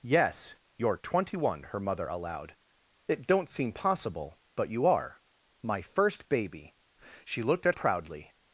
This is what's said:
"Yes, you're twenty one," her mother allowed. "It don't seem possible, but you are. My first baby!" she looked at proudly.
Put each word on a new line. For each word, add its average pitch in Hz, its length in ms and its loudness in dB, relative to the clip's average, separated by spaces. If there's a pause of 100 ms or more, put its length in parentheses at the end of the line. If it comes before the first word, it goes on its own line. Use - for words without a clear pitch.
"Yes, 131 520 2 (220)
you're 107 200 2
twenty 185 400 -2
one," 107 240 0
her 104 180 -8
mother 92 280 -2
allowed. 82 480 -6 (520)
"It 147 200 -2
don't 185 200 4
seem 123 240 -2
possible, 87 680 -2 (160)
but 107 120 0
you 117 200 0
are. 123 340 2 (400)
My 101 220 -2
first - 440 0
baby!" 85 460 -2 (500)
she - 200 -4
looked 170 240 2
at 175 80 4
proudly. 85 640 -2 (200)